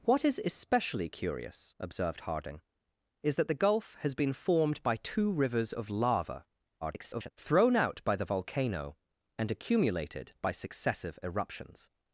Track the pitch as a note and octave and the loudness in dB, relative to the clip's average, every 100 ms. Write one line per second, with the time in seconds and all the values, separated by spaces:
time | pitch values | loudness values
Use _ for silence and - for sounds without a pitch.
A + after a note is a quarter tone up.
0 | - C4+ D4+ - - - - B3 - G#2 | 4 4 4 2 2 0 2 0 2 -2
1 | E2+ - F2 C2+ A#1+ - - _ F2 - | -4 -2 -4 -4 -8 -8 -10 _ -6 -2
2 | F2 - - D#2 D2 D2 _ _ _ _ | -2 -2 -6 -4 -6 -12 _ _ _ _
3 | _ _ D3 C#3+ D#3 D3 G3 G#3+ - - | _ _ 0 0 0 2 2 2 -2 -4
4 | D3 C3 C#3 C3 - E3+ D3+ D3+ B2 A2+ | -4 0 -2 0 2 4 4 2 0 0
5 | - - G#3 F3 C3 A#2 A2+ - G#2 G#2 | -2 0 0 2 2 2 0 -2 -4 0
6 | B2 G#2+ E2 C#2 _ _ _ _ D#2+ - | 2 2 0 -10 _ _ _ _ -6 -6
7 | - A#2 - - - D#3 A#3+ A#3+ A#2 - | -6 -6 -8 -14 2 4 6 4 0 0
8 | - G2 F#2+ F#2+ - - B2+ F2 D2 - | -2 0 0 -2 -2 -2 0 -2 -6 -10
9 | _ _ _ - A2 A2 - A#3 C#3 F2 | _ _ _ -6 -4 -4 0 2 4 2
10 | D2+ D2 C2 _ F#2 - - - C3+ - | -4 -8 -12 _ -2 -2 -4 0 0 0
11 | F2 - F#2 F#2 - - - - - _ | -4 -6 -4 -4 -4 -8 -12 -14 -16 _
12 | _ | _